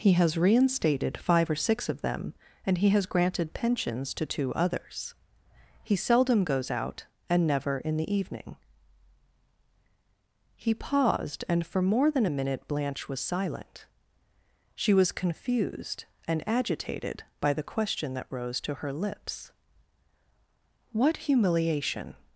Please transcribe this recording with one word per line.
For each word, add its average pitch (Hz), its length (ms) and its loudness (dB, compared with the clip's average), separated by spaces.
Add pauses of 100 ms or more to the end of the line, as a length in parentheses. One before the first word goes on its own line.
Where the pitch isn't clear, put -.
He 196 120 6
has 170 220 4
reinstated 170 800 4
five 165 320 2
or 156 80 0
six - 320 -2
of 143 140 -4
them, - 320 -4 (320)
and 185 140 2
he 196 100 4
has 196 160 4
granted 175 480 0
pensions 139 640 -2
to 156 100 -2
two 135 300 -4
others. - 580 -4 (720)
He 208 120 0
seldom 240 480 2
goes 135 280 -2
out, 123 340 -6 (240)
and 175 160 4
never 139 320 0
in 156 200 -2
the 156 140 -2
evening." - 440 -6 (2000)
He - 180 0
paused 233 760 0
and 170 200 0
for 185 160 0
more 233 260 4
than 269 160 2
a 196 60 2
minute 135 400 -2
Blanche 143 400 -4
was 135 100 -6
silent. - 680 -6 (880)
She - 180 2
was 185 180 4
confused - 960 -4 (220)
and 160 180 0
agitated - 800 -4 (180)
by 147 140 2
the 151 80 -4
question 156 500 -4
that 131 160 -6
rose 123 320 -6
to 147 140 -6
her 139 180 -6
lips. - 580 -8 (1400)
What 262 320 2
humiliation! 170 920 0 (180)